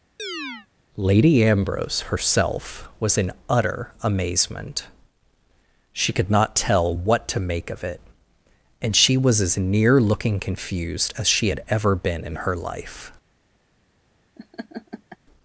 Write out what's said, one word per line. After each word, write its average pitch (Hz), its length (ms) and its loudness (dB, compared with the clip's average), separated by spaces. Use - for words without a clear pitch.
Lady 110 460 6
Ambrose 101 640 0
herself - 800 -2
was 107 180 0
in 98 140 0
utter 120 420 -2
amazement. 95 840 -2
She - 220 -4
could 95 160 0
not 104 260 2
tell 85 400 2
what 95 360 0
to - 100 -2
make 87 300 -4
of - 160 -8
it, 90 160 -8
and 113 140 -2
she - 200 4
was 127 240 4
as 90 160 0
near 107 440 4
looking 104 400 0
confused 87 800 -6
as - 100 -2
she - 220 2
had - 180 -2
ever 104 280 2
been 85 280 -4
in 82 120 -8
her 90 200 -4
life. 85 560 -10